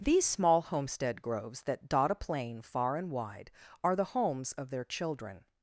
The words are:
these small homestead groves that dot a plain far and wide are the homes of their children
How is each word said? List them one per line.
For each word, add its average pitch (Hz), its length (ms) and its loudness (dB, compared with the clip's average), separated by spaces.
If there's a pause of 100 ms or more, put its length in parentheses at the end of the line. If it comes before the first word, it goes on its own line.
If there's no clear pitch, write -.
these 349 220 6
small 165 380 4
homestead 135 580 -2
groves 113 440 -6
that - 260 -4
dot 143 200 4
a 202 60 2
plain 120 460 -6
far 127 340 -2
and 175 160 -6
wide 104 400 -6 (320)
are 180 140 2
the 190 180 -2
homes 156 380 0
of 135 180 -8
their 127 140 -4
children 113 580 -6 (200)